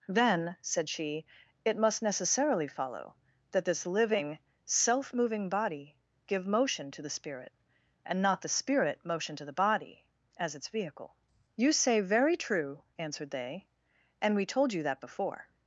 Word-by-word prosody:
Then, 190 -5 +3
said 155 - -1
she, 155 0 -4 0.4
it 220 -1 +3
must 220 0 +3
necessarily 210 - +2
follow, 130 -2 -7 0.4
that 190 -2 +1
this 175 -3 0
living, 195 -6 +1 0.2
Self 250 +4 +3
moving 225 -5 0
Body 155 -9 -3 0.3
give 195 -1 -2
motion 210 - +1
to 150 - -12
the 150 - -9
Spirit, 135 -2 -8 0.5
and 175 +3 -1
not 195 -1 +3
the - - -7
Spirit 270 0 +1
motion 165 -2 -4
to 145 - -10
the 145 - -11
Body, 200 +7 0 0.3
as 170 -4 -3
its 140 - -9
Vehicle. 205 - -7 0.4
You 270 +7 +5
say 245 -7 +6
very 230 - +4
true, 150 - -2
answered 150 -3 -7
they, 125 -2 -7 0.6
and 210 0 +3
we 200 -1 +1
told 270 +1 +2
you 165 -4 -3
that 135 -3 -2
before. - - -6
190 Hz, 155 wpm, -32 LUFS, 150-220 Hz, 0.6 s, say